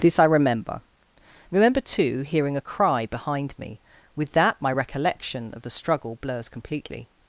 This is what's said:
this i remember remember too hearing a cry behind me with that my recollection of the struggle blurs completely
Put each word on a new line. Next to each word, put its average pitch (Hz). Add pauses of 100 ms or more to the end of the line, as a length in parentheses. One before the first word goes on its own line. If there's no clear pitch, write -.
this 165
i 170
remember 143 (680)
remember 233
too 127
hearing 143
a 139
cry 139
behind 139
me - (340)
with 147
that 170
my 139
recollection 131
of 123
the 127
struggle 120
blurs 127
completely 131 (220)